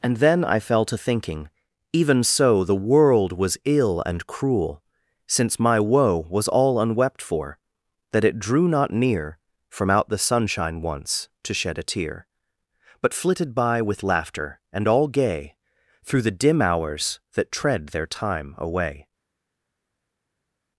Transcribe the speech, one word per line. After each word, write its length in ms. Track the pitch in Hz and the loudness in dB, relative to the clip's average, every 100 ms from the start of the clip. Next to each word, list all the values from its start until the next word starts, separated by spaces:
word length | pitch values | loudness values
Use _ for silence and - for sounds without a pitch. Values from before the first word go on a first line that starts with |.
And 140 | 123 117 | -2 2
then 260 | 147 175 | 4 4
I 160 | 170 107 | 2 0
fell 260 | - 110 | 2 0
to 120 | 110 113 | 0 -2
thinking, 520 | - 117 - 78 76 _ _ _ _ | -2 -2 -4 -10 -12 _ _ _ _
even 300 | 165 147 131 | 0 4 4
so 400 | 120 - 131 101 | 2 2 4 4
The 200 | 90 98 | 2 0
world 500 | 104 143 147 117 92 | 4 4 6 4 2
was 240 | 87 95 - | 0 -2 0
ill 360 | 135 147 117 85 | 0 2 2 0
and 200 | - 87 | -2 -6
cruel, 560 | - - 139 117 80 - _ _ _ _ - | -8 -6 -2 0 -2 -6 _ _ _ _ -4
since 320 | - 113 - | -2 0 2
my 200 | 117 113 | 2 2
woe 460 | 104 135 123 85 80 | 4 4 4 0 -2
Was 180 | 98 - | -2 0
all 320 | - 135 123 | 2 2 2
unwept 420 | 113 113 131 - | 0 0 -2 -2
for, 380 | - 82 69 - _ _ _ _ _ | -6 -6 -6 -14 _ _ _ _ _
that 120 | 110 | 2
it 160 | 104 117 | 2 0
drew 280 | 101 135 175 | -2 2 2
not 240 | 151 139 | 0 0
near 460 | 107 127 98 76 78 _ _ _ | 0 0 0 -4 -14 _ _ _
From 200 | - 95 | -4 2
out 200 | 98 - | 2 0
the 80 | 104 | -2
sunshine 640 | - 120 104 - 82 82 | 0 0 0 -4 -6 -4
once, 480 | 80 73 - - - _ | -6 -6 -6 -8 -8 _
to 100 | - | -8
shed 240 | 101 92 - | -6 -4 -6
a 60 | |
tear, 420 | - 104 78 - - _ _ _ _ _ _ _ | -6 -6 -6 -8 -18 _ _ _ _ _ _ _
But 120 | 123 | -2
flitted 400 | - 175 180 156 | 0 -2 -2 -2
by 280 | 117 120 117 | -2 0 0
with 220 | 107 104 | 0 -2
laughter, 560 | 95 87 78 - 73 - _ | 0 0 -2 -8 -10 -10 _
and 140 | 98 104 | -2 2
all 200 | 120 151 | 2 2
gay, 480 | 135 123 80 71 _ _ _ _ _ | 0 -2 -2 -8 _ _ _ _ _
Through 200 | - 135 | -2 0
the 80 | 110 | 0
dim 300 | 92 139 160 | 0 2 2
hours 580 | 95 85 80 76 - - _ | 2 0 -2 -6 -6 -8 _
that 160 | - - | -4 -4
tread 360 | - 147 110 76 | -4 -2 -2 -4
their 200 | 82 80 | -8 -8
time 480 | - 107 82 69 - | -6 -4 -4 -8 -8
away. 500 | 82 90 82 71 _ _ _ _ _ _ _ _ _ _ _ _ _ _ _ _ _ | -4 -2 -4 -6 _ _ _ _ _ _ _ _ _ _ _ _ _ _ _ _ _